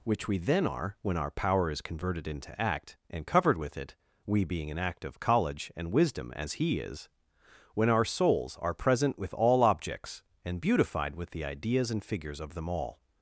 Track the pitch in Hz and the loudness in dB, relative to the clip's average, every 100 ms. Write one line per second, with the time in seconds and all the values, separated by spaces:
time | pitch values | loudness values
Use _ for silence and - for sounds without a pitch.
0 | 117 107 - 98 90 180 139 62 90 - | 0 -2 0 0 2 2 2 -2 -6 -4
1 | 104 85 73 - 98 95 85 76 - 80 | -2 0 -2 -2 2 2 2 -2 -6 -4
2 | 90 85 78 73 - - 110 80 - - | -4 -4 -4 -8 -8 -4 -4 -4 -8 -20
3 | _ 85 78 175 180 90 73 - 69 - | _ -8 2 4 4 2 -2 -6 -10 -14
4 | _ _ - 104 85 87 76 78 90 - | _ _ 0 0 2 -2 -2 -2 -4 -4
5 | 73 - - 117 78 73 - - 85 113 | -10 -4 2 2 2 -4 -10 -8 0 2
6 | 165 - 60 - 76 - 165 90 50 69 | 2 0 -8 -6 -8 -2 -2 -2 -4 -10
7 | - _ _ _ _ - _ - 113 113 | -14 _ _ _ _ -20 _ 0 4 4
8 | 113 - 180 85 64 - 85 85 135 123 | 2 2 4 4 0 -4 -4 0 2 4
9 | 139 - - - 117 127 113 87 - 62 | 2 0 -8 2 4 6 6 4 -2 -8
10 | - - _ _ 87 90 185 233 131 85 | -10 -16 _ _ -6 -2 2 2 2 0
11 | 73 76 87 - 71 71 107 123 117 110 | -4 -6 -8 -6 -6 -4 0 0 0 -2
12 | - 98 76 73 78 82 80 87 62 - | -4 -6 -4 -8 -8 -6 -4 -4 -4 -10
13 | _ _ | _ _